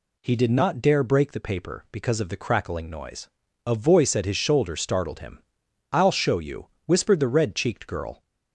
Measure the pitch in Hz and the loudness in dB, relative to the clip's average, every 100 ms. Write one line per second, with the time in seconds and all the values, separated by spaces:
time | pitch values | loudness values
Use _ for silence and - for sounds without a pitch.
0 | _ _ - 117 123 123 185 123 147 147 | _ _ -4 0 2 2 2 2 2 2
1 | 120 139 143 117 - 92 - 55 _ 104 | 2 2 2 -4 -6 -6 -6 -14 _ -6
2 | - 110 92 98 - 113 - 82 82 78 | -2 -2 -4 -6 -2 -2 0 -8 -8 -12
3 | 64 62 - _ _ _ - 113 127 185 | -12 -14 -18 _ _ _ -4 0 6 6
4 | 139 113 92 98 - 147 87 78 - 95 | 6 0 -2 -2 0 0 0 -6 -2 -2
5 | 80 - 60 - _ _ _ _ _ 143 | -2 -8 -14 -16 _ _ _ _ _ 2
6 | 185 - - 95 73 58 - _ - 180 | 2 2 0 0 -2 -10 -14 _ 0 0
7 | - 180 131 139 131 - 127 - - 80 | 4 2 4 2 2 -2 -4 -4 -8 -8
8 | 58 - _ _ _ | -8 -12 _ _ _